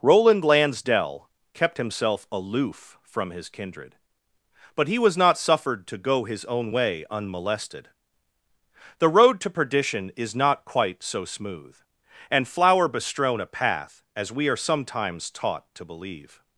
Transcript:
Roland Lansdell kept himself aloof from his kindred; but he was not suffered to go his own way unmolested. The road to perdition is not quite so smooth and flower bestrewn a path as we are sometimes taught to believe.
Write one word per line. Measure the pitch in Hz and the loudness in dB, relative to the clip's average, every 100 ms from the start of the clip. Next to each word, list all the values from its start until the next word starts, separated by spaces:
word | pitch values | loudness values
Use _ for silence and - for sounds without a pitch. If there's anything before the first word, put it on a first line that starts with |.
Roland | 123 196 226 214 | 8 8 8 4
Lansdell | 156 147 147 127 - 110 76 71 _ _ _ | 4 4 4 -2 0 0 0 -8 _ _ _
kept | - 165 - | -2 -2 -2
himself | 120 - 113 101 - | -8 -2 -2 -2 -6
aloof | 101 95 120 127 - - - | -8 -4 -4 -4 -6 -20 -20
from | _ - 92 | _ -8 -6
his | 87 82 | -8 -14
kindred; | - 98 80 65 _ _ _ _ _ _ _ - | -12 -12 -12 -20 _ _ _ _ _ _ _ -10
but | - 143 | -4 -2
he | 233 | 2
was | 226 | 2
not | 170 180 165 | 6 4 4
suffered | - 156 139 113 - | 2 2 0 -8 -8
to | 104 | -8
go | 131 131 | -2 -2
his | 110 107 | -2 -8
own | 92 120 113 | -6 -6 -2
way | 120 117 82 - | -2 -2 -4 -8
unmolested. | 107 101 90 92 104 - 71 - _ _ _ _ _ _ _ _ _ - _ | -8 -6 -6 -4 -4 -6 -16 -18 _ _ _ _ _ _ _ _ _ -20 _
The | 165 | 4
road | 180 247 202 | 8 8 6
to | 196 | -4
perdition | 170 135 139 139 104 95 | -2 0 0 0 -4 -6
is | - 113 | -8 -6
not | 117 143 139 | 0 0 0
quite | - 131 101 90 | -2 -2 -2 -4
so | - 101 | -8 -8
smooth | 90 - 101 85 65 _ _ _ _ - - | -8 -10 -10 -10 -14 _ _ _ _ -20 -2
and | 135 131 | -2 -2
flower | - 180 185 165 | 2 4 4 2
bestrewn | 123 - - 135 117 | -2 -8 -2 -2 -2
a | 90 | -6
path | - 123 80 71 - _ | -4 -2 -2 -8 -20 _
as | - 101 | -10 -8
we | 123 147 | -4 -2
are | 123 | -2
sometimes | - 151 127 120 101 85 - | -2 -2 -2 -6 -6 -6 -14
taught | - 113 80 _ | -6 -6 -6 _
to | - | -20
believe. | 85 82 95 80 71 _ _ | -16 -12 -12 -14 -18 _ _